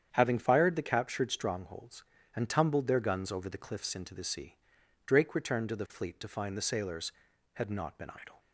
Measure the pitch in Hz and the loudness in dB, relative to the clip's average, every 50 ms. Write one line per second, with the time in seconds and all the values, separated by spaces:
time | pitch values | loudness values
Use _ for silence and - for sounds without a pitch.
0 | _ _ - - 123 120 123 113 - - 127 147 165 180 170 160 143 - - 120 | _ _ 4 4 6 6 4 2 4 6 6 6 6 4 2 0 -2 2 0 0
1 | 123 - - - 131 113 - - - 107 90 92 92 - - - 117 120 - - | 0 -2 -2 -2 -2 -2 -2 -2 -2 -2 -2 -2 -6 -10 -12 -14 -14 -16 -20 -20
2 | - _ _ _ _ _ _ 117 117 110 - 151 160 160 143 143 135 120 131 127 | -20 _ _ _ _ _ _ -4 -2 2 4 4 4 4 4 2 2 4 2 2
3 | 107 110 95 95 95 95 104 92 92 95 90 - - - 110 101 - - - 95 | 2 2 0 0 -2 -4 -4 -6 -6 -6 -10 -10 -8 -8 -8 -6 -6 -8 -8 -8
4 | 90 - 92 95 87 - - - 69 - _ _ _ _ _ _ _ _ _ _ | -8 -10 -10 -10 -8 -8 -8 -8 -10 -14 _ _ _ _ _ _ _ _ _ _
5 | _ - 135 139 160 - - 156 - - 131 113 113 104 113 101 104 - - - | _ 4 6 6 6 4 -4 -6 -2 0 -2 0 0 -2 -4 -4 -6 -8 -6 -6
6 | 104 87 - _ - 110 - 113 101 101 98 104 - - 127 110 101 92 85 82 | -6 -6 -6 _ -14 -8 -6 -6 -4 -4 -4 -4 -4 -2 -2 -2 -2 -4 -6 -6
7 | - - _ _ _ _ _ _ _ _ _ - 117 101 104 101 85 71 - - | -8 -10 _ _ _ _ _ _ _ _ _ -6 -4 -4 -4 -4 -6 -6 -8 -12
8 | 76 - - - - - - - _ _ | -14 -14 -12 -16 -18 -18 -20 -20 _ _